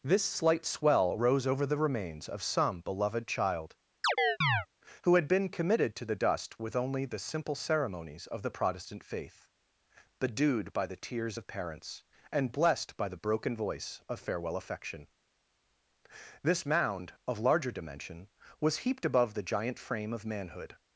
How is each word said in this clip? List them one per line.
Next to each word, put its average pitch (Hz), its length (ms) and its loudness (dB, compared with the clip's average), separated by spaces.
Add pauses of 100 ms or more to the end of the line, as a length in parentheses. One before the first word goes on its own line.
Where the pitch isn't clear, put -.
This 170 220 2
slight 160 400 2
swell 104 540 4
rose 123 320 4
over 135 180 2
the 143 120 0
remains 104 520 -2
of 101 140 -6
some 110 380 0
beloved 104 440 0
child, 90 500 -2 (1300)
who 175 120 6
had 165 120 4
been 185 220 2
committed 170 480 0
to 123 80 -8
the 107 100 -2
dust 95 420 0
with 113 160 -6
only 135 320 0
the 110 140 -6
simple 156 360 -4
ceremonies 92 720 -2
of 104 160 -6
the 120 80 -2
Protestant 95 520 -2
faith, - 460 -8 (720)
bedewed 120 500 2
by 98 160 0
the 90 80 -8
tears 113 420 -4
of 110 120 -8
parents, - 580 -8 (260)
and 135 220 2
blessed 147 420 2
by 101 140 -2
the 90 80 -6
broken 110 400 0
voice 95 500 -4
of 117 140 -6
farewell 87 360 -2
affection. - 520 -8 (1300)
This 165 240 2
mound, 113 480 0 (120)
of 117 120 0
larger 135 320 4
dimension, 82 580 -10 (320)
was 151 240 0
heaped 254 220 -2
above 123 260 4
the 104 160 -4
giant 110 300 -2
frame 110 340 -4
of 113 140 -6
manhood. 92 500 -6 (200)